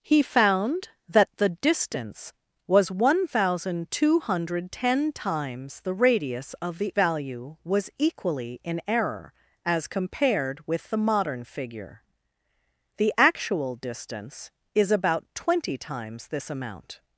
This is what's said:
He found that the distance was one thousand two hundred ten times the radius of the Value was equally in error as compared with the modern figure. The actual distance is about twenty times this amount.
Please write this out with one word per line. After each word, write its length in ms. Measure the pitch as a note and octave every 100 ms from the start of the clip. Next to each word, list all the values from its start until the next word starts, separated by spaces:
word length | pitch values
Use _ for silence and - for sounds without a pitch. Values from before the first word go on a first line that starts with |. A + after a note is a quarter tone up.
He 200 | - D4+
found 680 | C#4 B3 G#3 F#3+ A3 F4 - _ -
that 220 | G#3+ G3 -
the 120 | G3+
distance 840 | E3+ D4 - - C#3 A2 - - _ _ _
was 260 | - F#3+ F#3
one 360 | F#3 A#3+ E4+ F#4+
thousand 640 | A#3 F#3 F3+ F#3+ E3+ E3+
two 280 | - D4+ E4
hundred 520 | - F3+ E3+ F3 F3+
ten 400 | - B3 C4 D4+
times 680 | - G3+ D#3+ C#3 B2 C3+ -
the 120 | F#3
radius 640 | F#3 B3+ A3+ C#3+ A#2+ -
of 240 | - F3 E3+
the 120 | G3+
Value 680 | - F3 D#3+ C#3 A#2+ B2+ D#3+
was 280 | E3 G3+ - -
equally 600 | D#4 - F#3 C#3+ A#2+ B2
in 160 | E3+ E3 -
error 440 | A#3 F3 G#2 D#2 _ _ _
as 220 | E3+ E3+ -
compared 800 | G3 F#3 - C4+ F#3 C3+ C#3 -
with 240 | E3 -
the 60 | A3
modern 480 | G#3+ G#3+ F3 B2
figure. 580 | A#2+ - B2+ A2+ F2+ - _ _ _ _ _ _ _ _ _ -
The 180 | G#3+ -
actual 600 | C#4 - - F3 C3+ A#2+
distance 760 | B2 A#2+ - A2 G2+ - - _ _
is 180 | G#3+ G3
about 340 | G#3 F3+ E3 _
twenty 420 | - - F4 - C3+
times 520 | - C3 A2 A2+ -
this 200 | C#3+ -
amount. 520 | C3+ B2 F2+ - - _